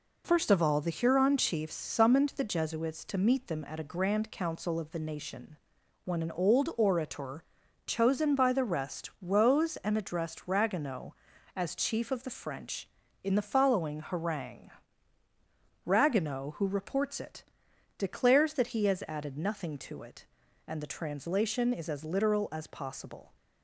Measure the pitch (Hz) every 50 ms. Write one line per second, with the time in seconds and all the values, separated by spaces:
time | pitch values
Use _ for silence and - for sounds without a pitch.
0 | _ _ _ _ _ - 339 339 - - 208 165 170 151 147 147 151 165 - -
1 | 240 240 262 269 262 277 285 262 - - - 151 156 160 - - - - - -
2 | 226 233 254 277 285 277 - - 254 208 - 170 160 156 160 156 160 160 160 -
3 | - - - 185 190 226 262 262 - - 165 156 - - 156 160 156 147 170 170
4 | 185 196 208 214 214 214 - - 185 170 165 - - 180 165 165 160 151 - 160
5 | 156 156 156 151 - - - - - - 151 _ _ _ _ _ _ _ _ _
6 | _ 180 175 165 165 165 - - 185 196 233 262 277 320 - - 214 202 185 170
7 | 156 147 - - 139 127 135 165 _ _ _ _ _ _ _ _ _ - - -
8 | 233 240 277 247 311 294 285 262 262 254 254 269 254 214 175 139 135 143 - -
9 | - - _ _ 185 175 196 208 220 247 277 294 320 320 - - - 233 214 220
10 | 202 - - 170 165 170 - - - - 185 196 220 214 196 165 147 139 131 127
11 | 123 143 - _ _ _ - - _ - _ 190 180 - - - - - 220 220
12 | 226 - 269 233 - 254 - - - 156 139 135 127 123 - - - _ _ _
13 | _ _ _ _ - 196 190 208 - - - 262 269 277 247 185 165 151 147 151
14 | - - 190 170 160 170 160 143 127 123 110 - - - - - _ _ _ _
15 | _ _ _ _ _ _ _ _ _ _ _ _ _ _ _ _ _ 180 185 214
16 | 269 302 240 196 160 151 139 135 135 147 151 - 202 190 196 196 - - - 269
17 | 277 269 - - - - - - - _ _ _ _ _ _ _ _ _ _ -
18 | 208 180 - - - 240 254 285 311 302 - - 233 - - 220 208 202 190 175
19 | - - 156 151 143 147 131 143 165 196 214 - - 160 147 135 - - 156 139
20 | 120 120 - - - _ _ _ _ _ _ _ _ - 160 156 147 143 - -
21 | 170 151 147 143 - 165 180 196 220 220 - 254 240 240 247 175 160 - 151 139
22 | 151 156 170 196 214 214 214 208 208 - - 160 151 - - - 147 135 - -
23 | - - - - - - _ _ _ _ _ _